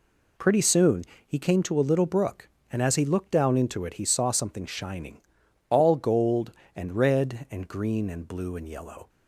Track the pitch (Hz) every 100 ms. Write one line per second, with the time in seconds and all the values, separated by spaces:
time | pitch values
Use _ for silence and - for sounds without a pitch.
0 | _ _ _ _ 185 208 - 175 180 92
1 | 87 - _ 143 - 185 - 151 139 160
2 | 175 190 196 - - _ _ 120 127 156
3 | 143 190 - 165 135 127 123 104 87 -
4 | 101 - 123 120 104 101 90 - 95 92
5 | 71 - _ _ _ _ _ 123 160 156
6 | 120 117 117 120 113 - - - 90 95
7 | 135 135 135 117 131 98 92 98 107 110
8 | 101 85 85 90 90 87 80 73 82 -
9 | - _